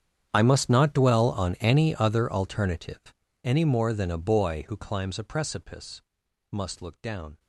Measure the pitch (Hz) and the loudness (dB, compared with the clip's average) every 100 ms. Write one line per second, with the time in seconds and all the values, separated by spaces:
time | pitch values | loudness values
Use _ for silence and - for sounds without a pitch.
0 | _ _ _ 104 117 135 - 120 151 - | _ _ _ 2 4 4 4 4 4 4
1 | 131 117 120 131 90 90 107 139 160 - | 4 4 2 0 -2 0 2 4 2 2
2 | 110 113 117 98 92 - 98 82 - - | 0 0 -2 -2 -4 -2 -2 -4 -10 -16
3 | - _ _ _ 127 143 160 120 113 107 | -20 _ _ _ -2 0 2 2 0 0
4 | 90 85 87 110 92 78 - 104 - 101 | -2 -2 0 2 0 -4 -8 -12 -8 -6
5 | 95 92 92 156 147 98 - 85 - - | -6 -8 -8 -6 -6 -10 -14 -18 -16 -20
6 | _ _ _ _ _ 104 92 - 87 - | _ _ _ _ _ -8 -8 -8 -14 -12
7 | 117 101 78 78 | -10 -10 -12 -16